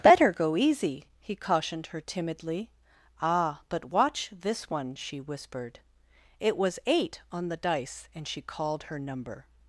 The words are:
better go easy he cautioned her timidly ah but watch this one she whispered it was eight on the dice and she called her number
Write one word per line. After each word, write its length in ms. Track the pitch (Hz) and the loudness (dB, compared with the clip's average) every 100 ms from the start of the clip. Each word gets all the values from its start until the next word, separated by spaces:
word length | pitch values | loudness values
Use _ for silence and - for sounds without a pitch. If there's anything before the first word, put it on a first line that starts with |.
better 280 | 302 359 269 | 10 10 8
go 260 | 170 160 160 | 4 0 4
easy 480 | 285 285 170 135 - _ | 2 2 -2 -4 -14 _
he 160 | - | -10
cautioned 520 | 196 - 165 - 165 160 | -8 0 0 0 -8 -8
her 140 | 160 | -10
timidly 720 | - 185 165 160 160 170 226 _ _ _ _ _ | -8 -6 -4 -6 -6 -6 -8 _ _ _ _ _
ah 400 | 160 175 165 147 _ | 0 2 0 -4 _
but 240 | 165 127 | -6 0
watch 380 | 180 277 - - | 2 2 0 -10
this 380 | 185 196 226 - | -6 -4 -4 -4
one 260 | 156 127 135 | -4 -4 -8
she 240 | - 139 | -10 -10
whispered 600 | 143 143 - 131 120 - _ _ _ _ _ _ | -8 -10 -8 -10 -10 -14 _ _ _ _ _ _
it 160 | 220 180 | 0 2
was 240 | 190 - - | 0 0 0
eight 360 | 330 226 - - | 0 0 -8 -10
on 180 | 175 175 | -6 -6
the 80 | 165 | -2
dice 500 | 180 156 127 - - 165 | 0 -2 -4 -12 -16 -12
and 100 | 147 | -10
she 140 | - | -10
called 440 | - - 151 151 | -10 -4 -2 -2
her 140 | - 147 | -6 -8
number 480 | 139 131 120 101 - _ | -6 -8 -8 -12 -14 _